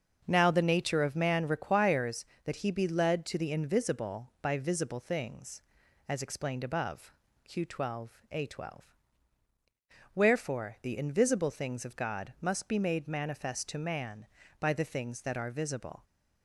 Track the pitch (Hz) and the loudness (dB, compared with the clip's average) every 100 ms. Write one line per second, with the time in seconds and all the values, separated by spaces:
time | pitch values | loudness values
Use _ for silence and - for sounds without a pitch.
0 | _ _ - 180 175 170 170 170 - 160 | _ _ 2 6 8 8 6 4 4 2
1 | 147 147 170 165 156 151 - 202 208 139 | 2 2 2 2 2 -2 2 4 6 4
2 | 120 117 - _ - - 202 190 185 165 | 0 -6 -12 _ -8 -2 -2 0 0 4
3 | 170 175 - 165 160 156 147 208 247 127 | 4 2 0 -2 0 0 2 2 2 -2
4 | 107 104 127 _ 143 143 139 175 143 123 | -4 -6 -12 _ -2 -2 0 -2 -2 -4
5 | - 170 117 - - - _ _ _ _ | -4 -4 -4 -12 -16 -16 _ _ _ _
6 | - 139 131 - 147 127 131 165 117 73 | -6 -6 -6 -6 -4 -4 -4 -2 -2 -6
7 | - _ _ _ _ - 165 - 131 117 | -14 _ _ _ _ -6 -6 -4 -4 -4
8 | 117 _ _ 160 147 - - - - _ | -10 _ _ -6 -6 -8 -12 -12 -20 _
9 | _ _ _ _ _ _ _ _ _ - | _ _ _ _ _ _ _ _ _ -20
10 | - - 208 240 - 127 107 - 123 117 | -10 4 6 6 0 -4 -6 -6 -6 -4
11 | 147 147 254 233 160 - 135 123 123 - | -2 4 4 4 0 -2 -6 -4 -8 -4
12 | 117 101 98 - 175 190 - 214 190 165 | -4 -4 -8 -4 -4 -4 -2 0 2 0
13 | 147 156 147 143 135 123 - 151 170 160 | -2 -4 -4 -4 -6 -6 -6 -6 -4 -4
14 | 120 107 110 _ - _ 156 151 156 139 | -6 -10 -18 _ -20 _ 0 0 -2 -2
15 | 120 120 135 123 120 127 156 127 82 - | -6 -6 -4 -4 -4 -4 -4 -4 -8 -14
16 | _ _ _ _ | _ _ _ _